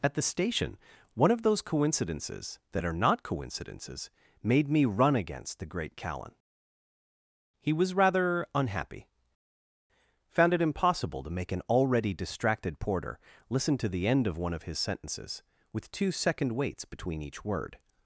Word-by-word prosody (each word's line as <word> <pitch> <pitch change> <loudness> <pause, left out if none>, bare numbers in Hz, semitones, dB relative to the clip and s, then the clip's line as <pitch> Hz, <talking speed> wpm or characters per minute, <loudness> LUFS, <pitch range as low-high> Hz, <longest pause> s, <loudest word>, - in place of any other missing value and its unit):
At 140 0 +2
the 150 - 0
station 195 +10 0 0.4
one - - +6
of 230 -1 +1
those 215 -2 +4
coincidences 150 - -1
that 85 - -2
are 85 - -1
not 85 - +3
coincidences - - -8 0.3
made 135 +7 +4
me 150 -2 +5
run 130 +5 +5
against 105 -10 -5
the - - -8
great - - -7
Callan. - - -8 1.3
He 150 +3 +1
was 185 +3 +2
rather 185 -2 +4
unhappy 125 -10 -3 1.2
found 170 +1 +5
it 175 - +3
impossible 165 - +1
to 75 - -11
make 90 +1 -5
an 90 -1 -2
already 120 -4 +3
distracted 80 - -2
porter - - -3 0.3
listen 135 +4 +2
to 115 -3 -2
the 90 +1 -2
end 130 +1 +4
of 90 -7 -2
one 85 0 -3
of 80 -1 -7
his 80 -3 -6
sentences - - -4 0.3
with 110 - -7
two 195 -1 0
second 150 -8 0
waits 135 +3 -3
between 80 -5 -8
each 70 -2 -11
word. - - -4
135 Hz, 155 wpm, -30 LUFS, -, 1.3 s, one